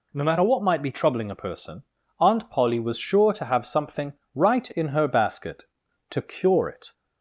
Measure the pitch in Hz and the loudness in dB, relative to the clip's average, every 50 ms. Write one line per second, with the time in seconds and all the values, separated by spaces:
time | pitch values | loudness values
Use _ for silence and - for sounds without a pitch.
0 | _ _ - 143 143 156 165 175 180 220 262 247 202 190 175 151 143 139 - - | _ _ -6 -2 0 0 2 2 4 2 2 2 2 0 0 0 -2 -6 -4 0
1 | - 156 127 113 110 101 98 - - 95 82 - - - 80 95 _ _ _ _ | 0 2 2 0 -4 -6 -8 -6 -6 -6 -6 -8 -10 -14 -16 -16 _ _ _ _
2 | _ _ _ _ 165 190 226 226 - _ - 139 123 117 120 117 113 117 113 - | _ _ _ _ 4 4 4 2 -4 _ 0 0 2 2 2 0 -2 -4 -4 -4
3 | - - - 202 208 214 190 - 135 113 127 123 117 - - 156 147 - - - | -4 0 4 4 4 4 2 -2 -4 -2 -2 -2 -2 0 -2 -2 -2 -2 -6 -6
4 | 143 143 - _ _ _ _ 131 165 208 247 247 - - - 170 160 147 135 156 | -6 -6 -8 _ _ _ _ 2 2 2 2 2 -2 -4 -6 -4 -4 -2 0 0
5 | 156 135 127 120 107 95 - - - 82 78 - - _ _ _ _ _ _ _ | 0 2 2 2 2 2 -2 -8 -10 -10 -12 -12 -20 _ _ _ _ _ _ _
6 | _ _ - 143 - - - - - 185 190 156 - - - _ - - _ _ | _ _ -8 -8 -6 -6 -10 0 2 2 4 4 2 -2 -8 _ -20 -20 _ _
7 | _ _ _ _ | _ _ _ _